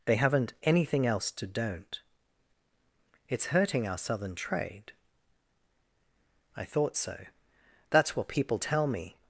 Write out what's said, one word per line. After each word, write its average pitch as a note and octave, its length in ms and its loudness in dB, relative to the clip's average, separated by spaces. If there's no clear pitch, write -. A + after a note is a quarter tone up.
They A#2+ 100 4
haven't C3 400 2
anything D#3 420 4
else A2 280 0
to - 140 -8
don't. F#2+ 540 -6
It's - 200 -4
hurting D3 400 2
our F#2 100 -2
Southern G2 380 -4
trade." F#2 580 -6
"I G#2 100 -6
thought D3 320 -2
so. - 300 -8
That's - 260 4
what A#2 120 -2
people A#2+ 320 0
tell D3+ 300 0
me." F#2 300 -4